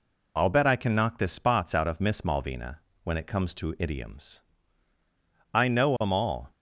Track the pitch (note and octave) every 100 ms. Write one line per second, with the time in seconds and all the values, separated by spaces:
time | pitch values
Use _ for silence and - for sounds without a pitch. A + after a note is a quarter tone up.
0 | _ _ _ D#2+ F2+ C#3+ C#3+ B2 B2 G#2+
1 | A2+ - F#2 - B2 A#2 E2+ E2+ D#2+ E2
2 | G2 G#2 E2+ C#2+ C#2 B1+ A#1+ D2 _ _
3 | - D#2+ - G2+ F2+ - E2 - E2 C#2
4 | A1+ G#1 - - _ _ _ _ _ _
5 | _ _ _ _ _ A2+ B2 A#2+ C#3+ C3
6 | G#2 F#2+ A2+ B1+ A#1+ _